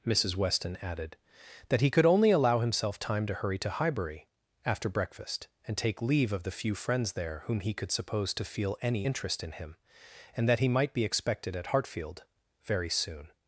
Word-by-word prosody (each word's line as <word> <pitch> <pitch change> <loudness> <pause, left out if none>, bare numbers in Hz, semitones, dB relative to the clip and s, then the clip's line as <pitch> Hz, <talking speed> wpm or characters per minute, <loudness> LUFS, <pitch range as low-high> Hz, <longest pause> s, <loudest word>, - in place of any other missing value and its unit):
Missus 105 -5 +3
Weston 95 -2 0
added, 85 -4 -7 0.5
"that - - +3
he 140 0 +5
could 160 +4 +6
only 200 +6 +8
allow 125 -10 +5
himself 110 -3 0
time 105 -1 -2
to 100 - -3
hurry 95 -1 -3
to 105 - -2
Highbury, 95 - -2 0.4
after - - -1
breakfast, - - -4 0.2
and 110 - -5
take 110 -1 -1
leave 125 -2 +2
of 95 -3 -3
the 95 - -3
few 105 +2 -3
friends 120 +1 -1
there 80 -4 -6
whom 115 -3 -2
he 110 +3 -2
could 100 -2 -7
suppose 100 -3 -1
to - - -4
feel 100 -3 -3
any 120 -3 -1
interest 100 -11 -2
in 80 - -10
him; 80 -2 -12 0.6
and 115 0 +1
that 120 -1 +5
he 130 - +4
might 130 +3 +2
be 120 - +1
expected 95 -2 -1
at 90 -1 -6
Hartfield 135 -2 -2 0.4
very 85 -2 -2
soon." 80 -1 -1
105 Hz, 195 wpm, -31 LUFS, 90-120 Hz, 0.6 s, only